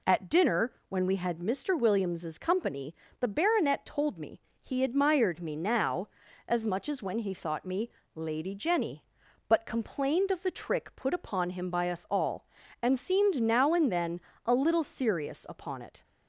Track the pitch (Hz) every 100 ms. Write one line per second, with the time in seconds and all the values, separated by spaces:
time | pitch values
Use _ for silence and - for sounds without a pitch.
0 | - 185 180 339 311 170 233 _ _ 190
1 | 185 190 180 165 175 277 - 339 233 202
2 | 180 170 165 - - 370 208 139 135 -
3 | - _ 226 202 381 453 294 - - -
4 | 302 175 151 - _ _ - 254 254 262
5 | 285 302 208 165 165 151 185 233 147 135
6 | 208 _ - - - 240 220 190 - 285
7 | 190 214 202 185 160 151 185 185 233 _
8 | _ 160 160 156 170 202 320 339 160 147
9 | _ _ _ _ _ 226 - 226 214 -
10 | 277 330 381 370 370 - - 185 - -
11 | 262 240 - 190 175 180 180 175 175 175
12 | - 196 147 90 _ - - - 240 262
13 | - 381 415 302 226 233 285 339 285 175
14 | 170 175 - _ - 254 294 339 302 -
15 | 254 175 143 139 - - 165 131 120 -
16 | _ _